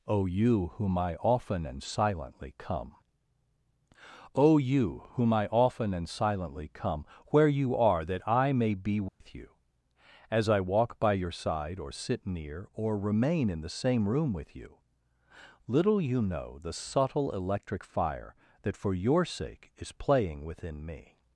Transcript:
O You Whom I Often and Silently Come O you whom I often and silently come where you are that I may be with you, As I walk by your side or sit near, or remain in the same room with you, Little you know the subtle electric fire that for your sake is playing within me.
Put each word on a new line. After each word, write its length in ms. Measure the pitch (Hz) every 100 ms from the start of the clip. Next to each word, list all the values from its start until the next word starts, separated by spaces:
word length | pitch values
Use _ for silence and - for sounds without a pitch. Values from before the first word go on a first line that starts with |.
| -
O 180 | 107
You 420 | 95 92 117 113 87 -
Whom 200 | 101 90
I 180 | 90 82
Often 500 | 107 123 - 92 76
and 160 | 67
Silently 720 | - - 107 87 64 - 67 -
Come 380 | - 80 60 - _ _ _ _ _ _ _ _ _ - - - -
O 240 | - 151 156
you 520 | 127 139 101 62 -
whom 180 | - 117
I 140 | 110 104
often 460 | 113 127 - 107
and 140 | 87 85
silently 640 | - 107 101 82 71 78
come 360 | - 98 76 - - -
where 220 | 147 151
you 260 | 139 131
are 300 | 117 113 87
that 200 | 80 92
I 280 | - 120 139
may 220 | 131 113
be 260 | 98 98 107
with 340 | 95 _ -
you, 200 | - - _ _ _ _ _ - - -
As 180 | 113 107
I 100 | 101
walk 400 | 92 101 120 -
by 140 | 110
your 200 | 98 87
side 460 | - 101 78 76 92
or 120 | 71
sit 340 | - - 120
near, 420 | 104 87 73 78 104
or 240 | - 110 104
remain 520 | 101 107 131 175 113
in 100 | 80
the 100 | 80
same 380 | - 127 123 101
room 260 | 131 160
with 220 | 87 69
you, 240 | - - 76 _ _ _ _ _ - - _ -
Little 340 | 127 190 214
you 200 | 143 127
know 360 | 101 82 60 67
the 140 | 82
subtle 580 | - - 139 135 147 143
electric 520 | 101 92 101 - 101
fire 500 | - - 82 64 53 _ _ _
that 140 | 107 -
for 180 | 101
your 300 | 92 104 165
sake 460 | 165 - 71 - - -
is 140 | -
playing 540 | - - 135 92 73
within 380 | 78 - 87 76
me. 360 | 78 73 64 _ _